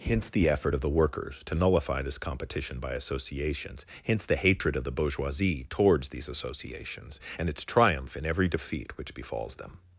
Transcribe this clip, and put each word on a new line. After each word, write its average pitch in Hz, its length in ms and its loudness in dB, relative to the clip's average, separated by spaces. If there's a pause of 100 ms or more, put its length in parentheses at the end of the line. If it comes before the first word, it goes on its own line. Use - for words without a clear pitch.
Hence 113 280 2
the 85 180 6
effort 73 260 2
of - 60 0
the 78 80 0
workers 76 600 2
to - 80 -4
nullify 82 480 2
this 67 160 -2
competition 69 600 -6
by 64 140 -6
associations, 69 920 -4 (160)
hence 110 240 0
the 76 100 2
hatred 82 400 2
of 64 60 -2
the 64 80 -4
bourgeoisie 71 800 -2
towards 90 380 6
these - 200 -6
associations, - 920 -6 (200)
and 85 100 0
its - 160 -4
triumph 80 520 4
in 73 100 -6
every 87 220 2
defeat - 500 -4
which - 160 -10
befalls 55 400 -8
them. - 240 -14 (200)